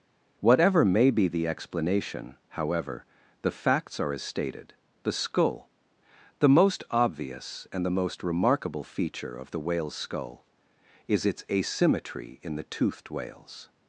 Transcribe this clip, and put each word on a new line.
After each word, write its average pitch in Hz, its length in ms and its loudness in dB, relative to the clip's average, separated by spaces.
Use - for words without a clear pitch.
Whatever 156 440 6
may 107 240 6
be 101 180 2
the 82 180 0
explanation, 80 920 -4
however, 76 560 -4
the - 100 0
facts - 480 -2
are 73 140 -2
as 69 100 -8
stated, - 500 -6
THE 107 80 -2
SKULL - 580 -2
The 139 100 6
most 185 400 6
obvious 73 840 -2
and 92 120 0
the 92 40 2
most 92 340 -2
remarkable 87 600 0
feature 78 520 -6
of 64 160 -12
the 80 80 -4
whale's 80 360 -2
skull 64 500 -10
is 101 180 2
its - 260 0
asymmetry 92 920 0
in 78 140 -6
the 76 80 -6
toothed - 460 -2
whales. 60 600 -10